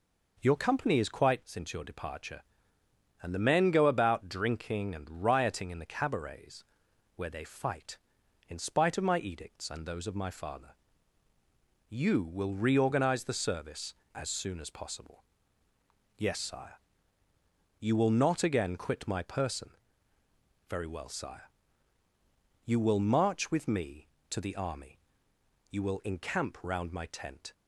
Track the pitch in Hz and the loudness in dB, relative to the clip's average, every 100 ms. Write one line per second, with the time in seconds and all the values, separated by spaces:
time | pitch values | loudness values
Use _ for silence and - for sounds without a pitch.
0 | _ _ _ _ - 147 - 262 254 139 | _ _ _ _ 2 4 2 2 4 4
1 | 107 - 135 127 - 92 85 87 69 - | 2 4 4 4 -4 -10 -8 -8 -10 -10
2 | 76 71 - 73 _ _ _ _ _ _ | -10 -10 -12 -14 _ _ _ _ _ _
3 | _ _ 87 92 113 165 190 160 147 123 | _ _ -4 2 4 6 6 8 6 6
4 | 117 113 87 92 110 117 - 107 101 82 | 4 2 -2 -2 0 0 -2 -4 -2 -6
5 | 71 82 104 131 120 - 92 85 80 - | -10 -2 2 4 2 -2 -8 -8 -10 -4
6 | 147 110 71 69 - - _ _ _ _ | -2 -2 -6 -12 -16 -20 _ _ _ _
7 | _ - 85 80 78 - 131 85 - - | _ -8 -8 -6 -12 -8 -6 -6 -12 -18
8 | _ _ _ _ _ 87 - - 165 175 | _ _ _ _ _ -10 -2 2 2 2
9 | 185 175 104 82 - _ - 76 80 85 | 0 0 -2 -10 -14 _ -10 -8 -6 -6
10 | 90 98 95 - 78 69 - _ _ _ | -6 -4 -6 -6 -10 -10 -16 _ _ _
11 | _ _ _ _ _ _ _ _ _ 110 | _ _ _ _ _ _ _ _ _ -2
12 | 185 156 82 90 98 98 120 135 131 139 | 2 2 0 -2 -2 2 4 6 4 4
13 | 131 127 - 117 - 85 76 73 - - | 2 0 -2 -2 -2 -2 -6 -12 -12 -14
14 | _ - - - 98 87 76 - - - | _ -10 -8 -6 -6 -6 -10 -10 -10 -10
15 | - - _ _ _ _ _ _ _ _ | -14 -20 _ _ _ _ _ _ _ _
16 | _ _ 104 85 - - - - _ _ | _ _ -2 0 -8 -10 -16 -20 _ _
17 | _ _ _ _ _ _ _ _ 107 113 | _ _ _ _ _ _ _ _ 2 4
18 | 113 113 147 175 175 135 95 90 - 123 | 6 6 4 4 2 2 0 -4 -4 -4
19 | - 92 - - 131 - - _ _ _ | -2 -4 -2 -2 -2 -4 -12 _ _ _
20 | _ _ _ _ _ _ _ 92 82 80 | _ _ _ _ _ _ _ -6 -4 -8
21 | 64 - 67 65 - _ _ _ _ _ | -10 -10 -10 -12 -20 _ _ _ _ _
22 | _ _ _ _ _ _ - 117 110 104 | _ _ _ _ _ _ 0 2 4 4
23 | 101 135 196 - - 160 - 101 71 69 | 6 6 4 2 -2 -2 0 -2 -2 -12
24 | _ _ _ - 101 92 90 73 67 _ | _ _ _ -6 -4 -4 -4 -6 -10 _
25 | _ _ _ _ _ _ _ 101 98 95 | _ _ _ _ _ _ _ -4 -2 -2
26 | - 95 - 190 127 - 87 90 87 87 | -4 -6 -2 -2 -2 -6 -4 -4 -4 -6
27 | 82 - 71 69 - _ | -8 -10 -12 -12 -18 _